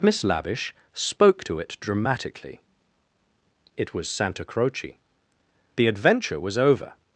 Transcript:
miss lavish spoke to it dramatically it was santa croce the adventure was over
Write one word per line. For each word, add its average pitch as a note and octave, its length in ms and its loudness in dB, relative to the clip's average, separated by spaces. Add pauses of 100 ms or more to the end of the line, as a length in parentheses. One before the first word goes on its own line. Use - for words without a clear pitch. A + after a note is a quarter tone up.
miss G#3 220 2
lavish F2+ 500 -2 (200)
spoke - 500 4
to E2+ 140 -4
it - 220 -8
dramatically G#2+ 800 -4 (1120)
it - 180 -6
was E2+ 140 -6
santa F#2+ 360 -4
croce A#2 520 -4 (800)
the A#2 120 4
adventure A2+ 520 0
was F#2+ 200 -4
over C3+ 340 2 (220)